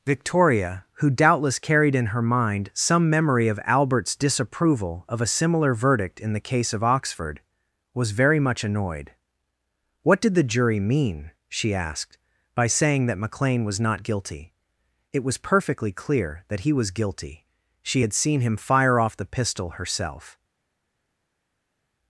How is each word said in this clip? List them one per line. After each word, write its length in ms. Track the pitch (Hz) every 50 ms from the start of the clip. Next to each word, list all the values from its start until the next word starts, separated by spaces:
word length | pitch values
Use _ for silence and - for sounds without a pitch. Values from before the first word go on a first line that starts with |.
| _
Victoria, 800 | 139 143 - _ - - 180 180 160 127 107 92 87 92 92 - _ _
who 180 | - 151 143
doubtless 480 | 131 - 156 156 175 139 151 139 120 -
carried 340 | - - 156 151 151 147 131
in 140 | 131 120
her 160 | 101 104 123 117
mind 480 | 117 120 123 120 107 101 101 98 - _
some 340 | - - - 165 175 170
memory 400 | 160 156 156 160 151 127 120 117
of 120 | 110 104 104 -
Albert's 500 | - 120 139 143 131 131 120 92 - -
disapproval 880 | _ 143 143 - - 127 - - - 170 165 151 113 98 85 85 90 -
of 140 | - 120 113
a 60 | 120
similar 480 | - - - 160 165 170 160 156 135 123
verdict 440 | 107 120 139 135 110 95 87 _ -
in 140 | 104 110 107
the 60 | 104
case 340 | _ - 131 123 117 - -
of 100 | 101 110
Oxford, 560 | 120 127 135 - - - - 85 76 76 - _ _ _ _ _ _ _ _ _ _ _
was 160 | 120 123 107
very 300 | 98 107 131 143 160 151
much 240 | 139 131 117 - -
annoyed. 480 | 104 104 104 101 90 80 73 71 - _ _ _ _ _ _ _ _ _ _ _ _ _ _ _ _ _ _
What 180 | _ 151 196 190
did 140 | - 226 185
the 80 | 180
jury 380 | 151 120 104 123 123 117 110 104
mean, 500 | 98 104 131 156 143 110 82 73 73 80 _ _ _
she 280 | _ - - - 110 101
asked, 420 | 95 85 78 76 - - _ _ _ _ _ _ _ _ _ _
by 100 | 123 120
saying 400 | 117 - - 160 151 143 135 127
that 140 | 120 104 90
Maclean 440 | 107 104 - - 139 131 127 120 113
was 160 | 104 98 98
not 220 | 117 113 107 -
guilty? 540 | 104 - 107 101 - - 82 73 80 - _ _ _ _ _ _ _ _ _ _ _ _ -
It 100 | 143 117
was 140 | 135 123
perfectly 540 | - - - 190 196 - - 139 - 113 107
clear 540 | 95 - - - 147 127 92 78 76 87 _
that 140 | _ 104 104
he 120 | 95 151
was 200 | 151 131 117 98
guilty 520 | 87 110 110 101 87 - - 71 76 _ _ _ _ _ _ _ _ _
she 200 | _ - - 135
had 100 | 117 107
seen 280 | - - - 151 151 139
him 160 | 120 117 110
fire 440 | 101 - - 135 135 131 131 123 120
off 160 | 113 110 -
the 100 | - 101
pistol 440 | - - - 120 - - - 92 85
herself. 680 | - - 92 - - - 98 78 69 - - - - _ _ _ _ _ _ _ _ _ _ _ _ _ _ _ _ _ _ _ _ _ _ _ _ _ _ _ _ _ _ _ _ _ _